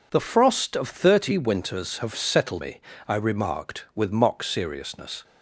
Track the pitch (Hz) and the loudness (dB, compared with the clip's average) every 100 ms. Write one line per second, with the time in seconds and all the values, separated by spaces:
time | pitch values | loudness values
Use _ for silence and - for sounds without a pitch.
0 | _ 151 - 226 262 - - 139 135 - | _ -2 2 4 4 4 -4 -4 -6 2
1 | 175 202 - 123 110 98 - 95 85 - | 6 6 4 0 2 0 -2 -6 -8 -6
2 | 113 - - 165 - 90 71 - - - | -6 -4 2 2 2 -6 -8 -12 -20 -16
3 | - 107 110 104 98 78 - - - - | -4 0 0 0 -2 -2 -6 -14 -10 -2
4 | 104 107 117 - - 117 85 69 67 - | 0 4 2 2 -6 -4 -4 -6 -10 -14
5 | 71 - - _ | -14 -14 -16 _